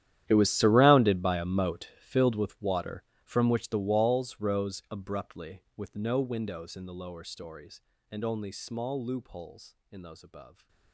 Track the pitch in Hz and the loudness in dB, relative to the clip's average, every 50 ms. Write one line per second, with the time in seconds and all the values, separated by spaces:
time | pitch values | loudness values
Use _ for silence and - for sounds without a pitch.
0 | _ _ _ _ _ _ 110 107 104 - - - - 107 107 120 135 143 147 135 | _ _ _ _ _ _ 6 6 6 4 2 4 4 6 8 8 10 10 8 8
1 | 117 104 95 92 90 92 87 85 85 90 92 98 95 90 82 - - - - _ | 8 4 2 2 0 0 0 0 -2 0 0 0 0 0 -2 -6 -12 -18 -18 _
2 | - - - 131 131 127 113 104 104 98 - _ 104 98 92 87 - - - 92 | -20 -2 0 2 2 2 2 0 -4 -4 -6 _ -4 -2 -2 -2 -4 -6 -10 -12
3 | _ _ _ _ _ _ - 120 120 120 120 113 - - - 104 98 101 107 107 | _ _ _ _ _ _ 0 2 4 4 2 0 0 -4 -4 -4 0 2 2 2
4 | 110 117 123 127 127 - - - 104 101 101 101 101 101 98 - _ _ 110 101 | 4 4 2 0 -2 -6 -10 -4 -2 -2 0 0 -2 -4 -8 -12 _ _ -14 -12
5 | 92 104 101 98 95 _ - 92 82 78 95 95 _ _ _ - 101 - _ 104 | -8 -6 -6 -6 -6 _ -12 -14 -12 -12 -14 -16 _ _ _ -12 -12 -10 _ -6
6 | 107 113 123 135 135 120 120 113 113 98 90 82 85 85 - 95 92 92 90 90 | -4 -2 -2 -2 -2 -2 -4 -6 -6 -6 -8 -10 -12 -12 -12 -14 -12 -12 -12 -12
7 | 90 90 87 82 80 - - - 87 82 80 76 73 - - - _ _ _ _ | -12 -12 -12 -12 -14 -16 -14 -14 -14 -16 -16 -16 -18 -20 -20 -20 _ _ _ _
8 | _ _ 110 104 113 113 113 107 104 98 92 - - - 117 113 117 127 139 139 | _ _ -10 -6 -6 -4 -4 -6 -8 -10 -10 -12 -12 -10 -8 -8 -6 -6 -6 -6
9 | 117 120 127 127 - - - 87 85 76 80 - - - _ _ _ _ 101 98 | -4 -6 -6 -6 -8 -12 -14 -14 -14 -14 -18 -20 -20 -20 _ _ _ _ -18 -16
10 | 87 82 80 - - 82 - 73 65 62 - _ _ _ _ _ _ _ | -16 -16 -18 -18 -20 -20 -20 -20 -20 -20 -20 _ _ _ _ _ _ _